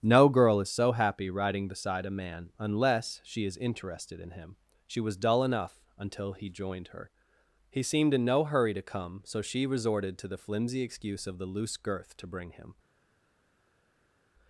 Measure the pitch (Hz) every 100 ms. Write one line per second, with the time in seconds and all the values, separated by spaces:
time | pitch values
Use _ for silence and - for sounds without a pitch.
0 | 110 123 143 127 120 104 95 - 120 117
1 | 104 98 95 95 101 98 98 95 101 92
2 | 95 98 92 85 85 - 107 104 131 113
3 | - - - 113 101 92 123 117 95 82
4 | - 87 87 85 80 98 _ _ _ 123
5 | 110 92 113 120 131 117 87 - _ -
6 | 101 - 101 95 101 87 95 92 85 -
7 | - _ _ _ _ _ _ 135 127 156
8 | 151 135 120 135 151 147 113 98 - 98
9 | 87 95 - 110 101 127 135 131 113 107
10 | 98 90 95 92 - 104 120 127 120 -
11 | 107 98 - 92 92 98 113 - - 95
12 | - - 90 90 87 - 76 - _ _
13 | _ _ _ _ _ _ _ _ _ _
14 | _ _ _ _